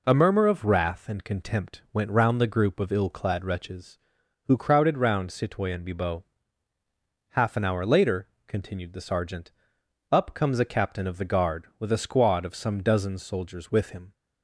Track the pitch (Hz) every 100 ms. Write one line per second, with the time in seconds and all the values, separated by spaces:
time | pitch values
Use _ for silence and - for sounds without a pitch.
0 | - 135 175 202 208 185 104 95 85 -
1 | - 101 - 98 - 107 90 - _ 107
2 | 104 107 113 120 117 113 104 - 98 101
3 | 98 - 95 90 92 87 - 92 - -
4 | _ _ _ _ - 127 - 147 156 143
5 | 123 101 90 - 110 - 92 90 90 87
6 | 90 85 - _ _ _ _ _ _ _
7 | _ _ _ - 117 - 98 90 95 160
8 | 160 92 - _ - 104 - 95 87 92
9 | - 90 87 87 - _ _ _ _ _
10 | _ - - - 147 120 123 120 101 -
11 | 92 87 92 95 87 80 - _ 107 110
12 | - 135 113 90 87 - 113 101 95 110
13 | 98 95 - 95 90 90 - 110 - 90
14 | 90 _ _ _